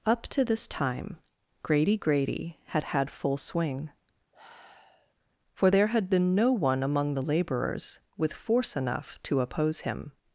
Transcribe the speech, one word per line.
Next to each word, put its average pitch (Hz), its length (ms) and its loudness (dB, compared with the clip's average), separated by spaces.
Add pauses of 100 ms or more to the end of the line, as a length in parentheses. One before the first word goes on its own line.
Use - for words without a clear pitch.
Up 240 260 0
to 277 140 2
this 220 240 0
time - 500 -4 (440)
Grady 156 340 2
Grady 156 600 -2 (100)
had 151 180 -2
had 139 260 -2
full 139 260 -4
swing, 147 540 -4 (1600)
for 190 160 4
there 196 200 6
had 214 220 0
been 180 240 4
no 233 200 4
one 135 280 2
among 143 320 0
the 135 80 0
laborers 135 760 -2 (180)
with 160 160 0
force - 440 0
enough - 480 -4
to 135 160 0
oppose 156 400 -2
him. 139 320 -6 (240)